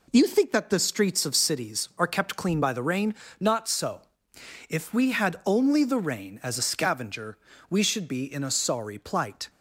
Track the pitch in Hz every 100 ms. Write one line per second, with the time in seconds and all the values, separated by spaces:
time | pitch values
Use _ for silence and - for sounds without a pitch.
0 | - 240 339 - 330 220 - 185 - -
1 | 202 - 151 - - 143 110 107 - -
2 | 175 190 190 - 190 160 139 123 135 185
3 | 214 214 - - 196 220 - - 131 95
4 | _ _ _ - - - - 160 - 226
5 | 262 226 196 165 - 208 269 294 269 254
6 | 165 113 98 104 127 117 - - 175 143
7 | 110 113 110 107 _ - - 190 202 226
8 | 160 127 139 147 135 - - 127 107 104
9 | - 190 120 - - _